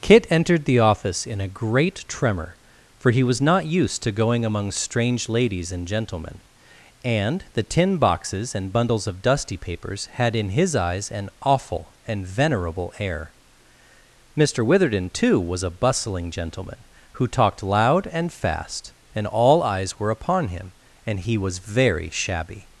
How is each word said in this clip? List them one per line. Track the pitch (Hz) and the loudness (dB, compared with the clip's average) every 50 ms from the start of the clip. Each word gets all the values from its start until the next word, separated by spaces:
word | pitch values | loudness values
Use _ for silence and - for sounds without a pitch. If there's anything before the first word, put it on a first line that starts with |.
Kit | - - 196 233 - - | 8 10 8 8 8 4
entered | 170 160 165 - 175 165 143 | 2 2 4 4 2 2 4
the | - 127 120 | 2 4 6
office | 113 107 104 - - 101 87 - - | 6 6 4 2 0 -4 -4 -4 -6
in | 123 113 98 | -6 -4 -4
a | 98 | -4
great | 95 95 - 117 110 113 131 156 190 - - - | -6 -6 -6 -4 0 2 2 2 0 -2 -8 -14
tremor, | - - - 143 120 98 85 80 85 - _ _ _ - - - _ _ | -12 -6 -2 0 0 0 -2 -6 -10 -14 _ _ _ -20 -20 -20 _ _
for | _ - 131 | _ 2 4
he | 110 131 127 | 4 4 4
was | 123 120 113 | 2 2 2
not | 139 151 180 190 156 | 4 4 4 2 2
used | 156 165 185 127 98 - - | 0 2 2 2 2 0 -4
to | - 117 | -4 -4
going | 101 110 113 113 120 117 117 | 0 0 2 2 2 2 0
among | 110 107 104 101 101 | 0 0 -2 -2 -2
strange | - - - - - 120 117 123 123 113 - - | -4 -4 -6 -2 -2 0 0 0 0 -2 -2 -2
ladies | 110 117 127 117 95 90 85 85 | 0 0 0 0 -2 -4 -6 -6
and | 92 90 90 | -6 -8 -6
gentlemen, | 87 104 110 113 - 95 82 80 82 - - _ _ _ _ _ - - - - - _ _ - | -4 -4 -4 -4 -4 -8 -10 -10 -10 -14 -18 _ _ _ _ _ -20 -20 -20 -20 -20 _ _ -4
and | 123 117 107 98 110 156 190 - - _ | -2 0 0 0 0 -2 -4 -6 -4 _
the | 117 | -4
tin | 104 - - 156 180 190 196 | -4 0 0 2 2 2 2
boxes | 160 127 98 87 - - - - 95 113 - - | 2 2 2 2 0 -4 -8 -6 -6 -6 -6 -6
and | 101 95 95 98 | -6 -6 -2 0
bundles | 117 120 117 120 107 - | 0 2 2 0 0 -2
of | 107 90 92 | -4 -8 0
dusty | - 123 135 143 - - 101 | 2 2 2 2 0 -8 -10
papers | - - - 85 - - 95 98 101 - - - | -10 -8 -10 -10 -8 -8 -10 -10 -10 -10 -10 -4
had | - 123 117 110 | -2 -2 0 0
in | 113 104 92 | -2 -4 -2
his | 95 143 185 185 151 | 0 0 0 2 0
eyes | 117 90 87 90 98 101 - | 0 0 0 -2 -4 -6 -8
an | - 104 98 98 _ _ - | -8 -8 -8 -10 _ _ 0
awful | 135 139 127 - - - - 80 - - _ _ | 0 0 0 0 -6 -8 -8 -8 -12 -20 _ _
and | - 110 101 92 | -6 -6 -6 -6
venerable | 90 95 117 143 160 143 98 87 82 82 92 87 90 - | -6 0 0 2 2 2 0 -2 -4 -4 -6 -8 -8 -6
air. | - 107 95 85 76 76 - _ _ _ _ _ _ _ _ _ _ - _ - - _ _ _ _ _ _ - | -6 -6 -4 -4 -6 -8 -12 _ _ _ _ _ _ _ _ _ _ -20 _ -20 -20 _ _ _ _ _ _ 2
Mister | 147 156 139 - - 113 | 2 2 2 2 0 2
Witherden | 117 170 196 185 139 107 95 90 90 | 4 4 4 4 4 2 0 -2 -4
too | - - 233 247 208 120 | -2 0 2 4 4 2
was | 87 85 90 87 | 2 0 -2 -4
a | 92 87 | -4 -6
bustling | 85 - 123 127 135 - - 110 95 87 87 87 | -2 0 0 0 0 0 -4 -4 -6 -6 -6 -6
gentleman | - - 85 82 - - 90 90 - - - - - - - - - | -6 -6 -6 -6 -8 -10 -12 -12 -14 -18 -20 -20 -20 -20 -20 -20 -4
who | - 127 | -4 -4
talked | 117 - 131 117 101 - - | -2 2 2 2 2 2 -2
loud | - 95 101 104 110 127 151 185 190 - | -4 0 2 4 4 4 2 2 0 -2
and | - 165 170 170 - | -4 -4 -4 -4 -6
fast, | - - 95 78 80 80 - - - - - - _ _ - - | -4 -2 -2 -2 -2 -8 -10 -12 -14 -14 -16 -20 _ _ -10 -6
and | 110 104 | -6 -4
all | 104 - 113 120 131 151 170 | -2 0 4 6 6 6 6
eyes | 156 117 98 95 98 95 - - | 4 0 -2 -2 -4 -6 -6 -4
were | 104 107 | -2 -2
upon | 117 - - - 180 190 160 | -2 -2 -2 -2 -2 0 -2
him, | 95 87 90 95 90 - _ _ - - _ - | -4 -6 -8 -12 -14 -18 _ _ -20 -20 _ -6
and | 113 104 98 | -6 -6 -4
he | 87 117 113 | -2 -2 -2
was | 104 95 95 90 92 | 0 -2 -2 -4 -6
very | - 107 104 123 131 120 85 80 82 82 | -10 -4 0 2 4 4 2 0 -4 -6
shabby. | - - - - 92 82 80 - - - - - - - | -6 -6 -4 -4 -4 -6 -6 -8 -12 -18 -18 -20 -20 -20